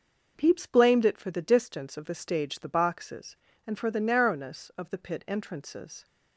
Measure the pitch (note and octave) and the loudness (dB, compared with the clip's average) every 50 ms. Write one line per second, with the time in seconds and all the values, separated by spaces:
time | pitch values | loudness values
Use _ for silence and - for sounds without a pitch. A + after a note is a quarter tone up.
0 | _ _ _ _ _ _ _ - - D#4+ F4+ - - _ - A#3+ A#3+ A#3+ B3 A#3+ | _ _ _ _ _ _ _ 2 4 4 4 4 0 _ 6 6 8 8 6 6
1 | A3 G#3 - - - F#3+ E3 F3+ D#3+ - A#3 B3 - - - D#3 C#3 C3+ - D3+ | 4 2 0 0 -10 -6 -6 -6 2 4 4 4 4 -2 -12 -12 -10 -10 -12 -12
2 | D3+ - E3+ - - - F3 D#3+ D3 C#3 - - - D3 - E3 F3 F3 E3+ - | -8 -8 -10 -10 -4 -4 -2 -2 -2 -4 -8 -12 -10 -4 0 0 0 0 -2 -6
3 | - - - - - - - _ _ _ _ _ _ - G#3+ - - A3+ G#3 G#3+ | -14 -14 -14 -16 -16 -20 -20 _ _ _ _ _ _ -8 -8 -4 -4 -4 -2 -2
4 | G#3+ A3+ A#3+ B3+ B3 A3+ E3+ C#3 C#3 C3+ E3 - - - _ - F3 _ - F3+ | 0 2 2 4 2 2 0 -2 -8 -12 -12 -14 -18 -16 _ -12 -8 _ -10 -10
5 | - - E3+ - - - G3 G#3+ - - F#3+ C#3+ - - - G#2 G#2+ - - - | -6 -8 -8 -8 -6 -6 -6 -6 -6 -6 -10 -10 -10 -12 -14 -14 -14 -14 -18 -20
6 | _ _ _ _ _ _ _ | _ _ _ _ _ _ _